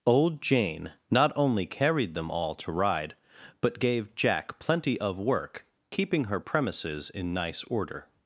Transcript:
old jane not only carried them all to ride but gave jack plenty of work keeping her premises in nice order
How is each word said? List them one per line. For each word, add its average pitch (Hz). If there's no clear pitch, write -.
old 147
jane 82
not 135
only 123
carried 135
them 82
all 80
to -
ride 82
but -
gave 120
jack 98
plenty 156
of 98
work 98
keeping 170
her 98
premises 85
in 90
nice 85
order 87